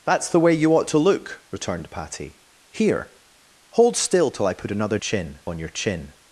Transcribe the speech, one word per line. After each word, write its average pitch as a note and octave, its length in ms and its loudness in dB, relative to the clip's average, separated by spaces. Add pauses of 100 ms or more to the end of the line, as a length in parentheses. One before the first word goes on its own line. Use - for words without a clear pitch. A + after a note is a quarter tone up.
"That's - 260 0
the F3 100 4
way E3+ 120 6
you D#3+ 240 4
ought - 120 2
to - 100 0
look," E3 440 0 (100)
returned E2+ 400 -8
Patty. - 500 -12 (300)
"Here, E3+ 400 -2 (640)
hold A#3 220 4
still E3 360 2
till G2+ 160 -2
I F#2 80 0
put - 160 -8
another G#2 260 -2
chin E2+ 540 -4
on E2+ 80 -6
your D#2+ 120 -8
chin." E2 440 -6 (180)